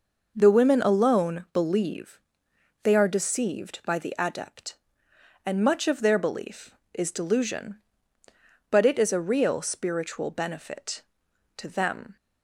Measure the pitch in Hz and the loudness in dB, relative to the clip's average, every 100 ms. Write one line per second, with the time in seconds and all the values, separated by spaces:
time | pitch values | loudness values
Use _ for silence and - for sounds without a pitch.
0 | _ _ _ 220 202 208 254 262 202 196 | _ _ _ 4 6 8 6 4 4 4
1 | 240 226 170 170 - 180 160 196 180 - | 4 2 0 -6 -4 -2 0 0 -2 -6
2 | - - _ _ _ _ _ _ 220 208 | -14 -20 _ _ _ _ _ _ 2 4
3 | 202 196 - - 226 - - - - 170 | 4 0 -2 -4 -4 -6 -12 -10 -4 -4
4 | - - 175 - - - - - _ _ | -4 -4 -4 -6 -14 -14 -16 -16 _ _
5 | _ _ _ _ - 190 226 330 - 269 | _ _ _ _ -4 2 2 2 -2 0
6 | 214 214 170 - - - - _ _ - | 2 2 0 -6 -12 -16 -20 _ _ -6
7 | 170 - 170 233 226 76 - 202 _ _ | -6 -4 -2 0 0 -6 -10 -16 _ _
8 | _ _ _ _ _ _ _ 208 233 254 | _ _ _ _ _ _ _ 4 4 2
9 | 214 180 170 262 208 - - - 180 170 | 0 0 0 0 2 0 -6 -6 -4 -4
10 | 165 - 151 160 170 160 - - - - | -6 -8 -8 -6 -8 -8 -14 -14 -12 -14
11 | _ _ _ _ _ - - - 180 - | _ _ _ _ _ -18 -10 -4 -4 -6
12 | - - _ _ | -14 -20 _ _